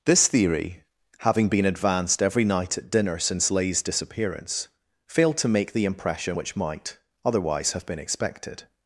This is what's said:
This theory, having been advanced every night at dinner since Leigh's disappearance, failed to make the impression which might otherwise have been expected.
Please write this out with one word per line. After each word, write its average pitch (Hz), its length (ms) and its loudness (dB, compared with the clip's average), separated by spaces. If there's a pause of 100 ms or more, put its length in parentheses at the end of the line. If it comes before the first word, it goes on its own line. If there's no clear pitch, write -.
This 175 220 6
theory, 87 580 2 (340)
having 110 320 4
been 101 160 2
advanced 92 560 0
every 107 240 2
night 92 320 0
at - 120 -12
dinner 98 280 0
since - 340 -2
Leigh's 92 300 0
disappearance, - 880 -6 (400)
failed 160 280 2
to 131 100 0
make 104 260 0
the 110 100 0
impression 90 540 -4
which 82 200 -6
might 78 440 -6 (260)
otherwise 82 460 0
have - 160 -8
been 82 100 -6
expected. - 680 -8 (220)